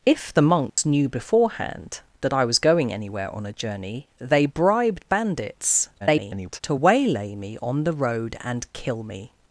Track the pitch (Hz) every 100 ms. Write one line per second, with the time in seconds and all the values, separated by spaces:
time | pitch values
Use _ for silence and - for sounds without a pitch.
0 | 254 302 - - 151 170 120 - 156 143
1 | 139 120 - 220 226 - - - 170 -
2 | _ _ 135 135 120 120 151 170 123 98
3 | 104 101 98 104 104 107 113 101 95 120
4 | - _ 127 147 143 160 180 220 240 185
5 | _ 196 226 160 104 - - - - _
6 | 101 120 101 98 90 - - 143 165 247
7 | 262 113 104 101 101 110 117 139 156 151
8 | 127 117 113 - 123 120 - - - 113
9 | 110 98 110 _ _